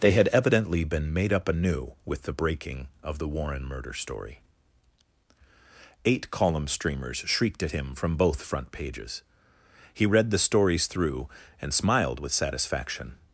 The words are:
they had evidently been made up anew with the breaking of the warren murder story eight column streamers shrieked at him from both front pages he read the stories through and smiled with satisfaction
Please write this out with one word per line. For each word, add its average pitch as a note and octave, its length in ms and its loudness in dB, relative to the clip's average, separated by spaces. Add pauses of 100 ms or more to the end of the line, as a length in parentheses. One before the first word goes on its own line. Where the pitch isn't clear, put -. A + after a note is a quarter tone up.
they G#2 100 8
had G2 180 6
evidently A2 540 4
been D#2 300 -2
made F#2+ 180 2
up F#2+ 160 0
anew D#2+ 460 0 (120)
with - 180 -6
the - 80 -6
breaking C#2 600 -4 (140)
of D2+ 140 -6
the D#2 100 -4
warren D2 380 -4
murder C2 300 -8
story G1+ 460 -10 (1600)
eight A#2+ 280 2
column D#2+ 360 2
streamers C2+ 520 -4
shrieked - 440 -2
at F2+ 80 -2
him C2+ 240 -6
from E2 220 -2
both D#2+ 260 2
front C2+ 300 -6
pages B1 500 -10 (680)
he G#2+ 120 2
read A2 260 4
the G2 80 2
stories F#2+ 480 4
through D2 420 -2 (320)
and C#2+ 120 -6
smiled F2+ 460 2
with C#2 140 -6
satisfaction C2 840 -4 (180)